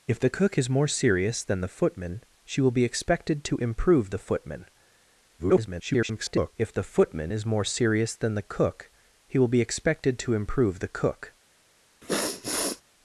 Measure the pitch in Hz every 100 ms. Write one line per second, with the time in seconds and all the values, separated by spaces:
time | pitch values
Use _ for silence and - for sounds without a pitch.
0 | - 120 131 - 196 - 123 131 147 -
1 | 127 92 98 117 - 95 90 - 175 -
2 | 87 92 _ _ - - 131 120 120 -
3 | - 170 - 151 - 143 120 113 - 160
4 | 98 98 - 101 - 69 - _ _ _
5 | _ _ _ _ 85 185 107 87 - 120
6 | 110 110 - - 90 - 110 - 95 -
7 | 190 82 78 107 110 110 95 - 117 107
8 | 113 - 117 104 - - 117 - - _
9 | _ _ _ 135 123 123 113 - 165 156
10 | 139 123 - 107 104 - 110 90 98 -
11 | - - - _ _ _ _ _ _ _
12 | - - - - - - - - _ _